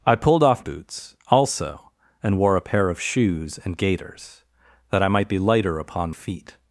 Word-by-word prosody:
I 115 - +5
pulled 155 +6 +3
off 130 -5 +4
boots - - -12
also, - - +1 0.3
and 100 -3 0
wore 100 -1 +4
a 90 - +1
pair 100 -2 0
of 85 - -5
shoes 85 - -1
and 90 -3 -7
gaiters, 95 -2 -5 0.5
that 95 - +2
I 95 - +3
might 100 0 +2
be 95 - -2
lighter 95 -4 +2
upon 85 +2 -6
feet. - - -12
95 Hz, 180 wpm, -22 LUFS, 90-110 Hz, 0.5 s, I